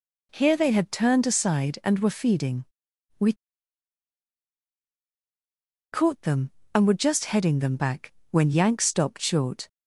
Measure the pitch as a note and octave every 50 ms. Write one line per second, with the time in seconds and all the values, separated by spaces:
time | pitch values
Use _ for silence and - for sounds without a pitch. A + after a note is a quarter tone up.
0 | _ _ _ _ _ _ - - C#4 D4+ D#4+ D#4 D#4+ C#4 A3 G#3 F#3 _ - -
1 | A3+ A#3+ B3+ B3+ B3 B3+ A3+ - - G3 D#3+ C#3+ C3+ C#3+ D3 - - G3 G3+ G3
2 | G#3 G#3 - - - B3 G#3 D#3 C#3+ C3 B2+ B2 B2+ _ _ _ _ _ _ _
3 | _ _ _ _ G3+ A3 A3 _ _ _ _ _ _ _ _ _ _ _ _ _
4 | _ _ _ _ _ _ _ _ _ _ _ _ _ _ _ _ _ _ _ _
5 | _ _ _ _ _ _ _ _ _ _ _ _ _ _ _ _ _ _ - -
6 | D#4 E4 C#4+ _ - D#3+ C#3+ C3+ C3+ C#3 _ - - _ - G#3 G#3 G3+ G3+ F#3
7 | - D4 D4+ - - - - G#3+ F#3 E3+ D3 C#3 C3+ C3+ C3 C3 - C3 C3 D3+
8 | - - _ - _ _ - E3 D#3 D3 C#3+ D#3+ F3+ G#3+ A#3 A3 - - - -
9 | D3+ C#3 _ - - - F3+ D#3 C3 B2+ - - - _ _ _ _